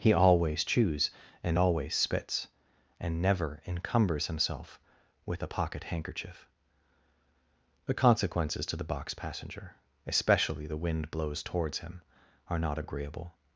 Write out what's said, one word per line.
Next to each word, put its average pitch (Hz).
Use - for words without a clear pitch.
He 110
always 85
chews 85
and 82
always 85
spits, -
and 85
never 87
encumbers 87
himself -
with 87
a 85
pocket 80
handkerchief. -
The 131
consequences 92
to -
the 78
box 73
passenger, 85
especially 80
the 78
wind 80
blows 78
towards 82
him, 85
are 85
not 76
agreeable. 76